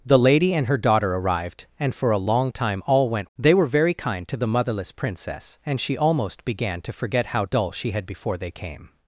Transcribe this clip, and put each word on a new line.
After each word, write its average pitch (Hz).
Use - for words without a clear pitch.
The 131
lady 151
and 147
her 104
daughter 107
arrived, 90
and 135
for 123
a 104
long 117
time 101
all 135
went. 107
They 143
were 185
very 151
kind 92
to 127
the 113
motherless 110
princess, -
and 139
she -
almost 151
began 101
to -
forget 120
how 107
dull 98
she -
had 95
before 90
they 87
came. 80